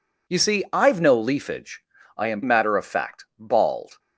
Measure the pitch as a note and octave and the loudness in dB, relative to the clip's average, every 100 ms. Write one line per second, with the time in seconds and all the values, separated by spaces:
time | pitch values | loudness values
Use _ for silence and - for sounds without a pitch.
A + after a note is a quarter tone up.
0 | _ _ _ F3 - G#3 - F3 C4+ G3+ | _ _ _ -2 -2 -2 -4 2 2 4
1 | D#3+ A#2+ A2 C#3+ - C2+ - - _ _ | 2 2 0 -4 -6 -10 -12 -20 _ _
2 | _ - A2 G#2+ B2 A2+ G#2+ G2+ - F2 | _ -8 -6 -4 2 2 2 -2 -2 -6
3 | C2+ - - _ A2 A#2 E2 B1 - _ | -6 -12 -20 _ -2 0 0 -2 -12 _
4 | _ | _